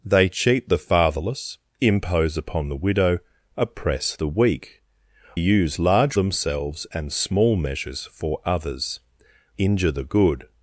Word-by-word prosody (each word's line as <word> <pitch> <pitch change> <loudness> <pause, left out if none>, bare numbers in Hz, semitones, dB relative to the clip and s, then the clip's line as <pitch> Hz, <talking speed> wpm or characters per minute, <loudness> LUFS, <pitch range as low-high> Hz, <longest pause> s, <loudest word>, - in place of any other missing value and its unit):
They 95 -1 +5
cheat 120 +7 +1
the - - +3
fatherless, 85 -4 0 0.2
impose 85 -6 +2
upon 80 -1 -4
the 70 - -5
widow, 95 +2 +2 0.4
oppress - - -2
the 80 - -3
weak; 115 +10 0 0.5
use 85 -3 +2
large 100 +9 +3
themselves 85 -7 -1
and 75 -4 -6
small 110 +4 +3
measures 70 -6 -4
for - - -6
others. - - -3 0.6
Injure 95 -3 +2
the 70 -2 -6
good. 100 +7 +2
90 Hz, 125 wpm, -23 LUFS, 75-100 Hz, 0.6 s, They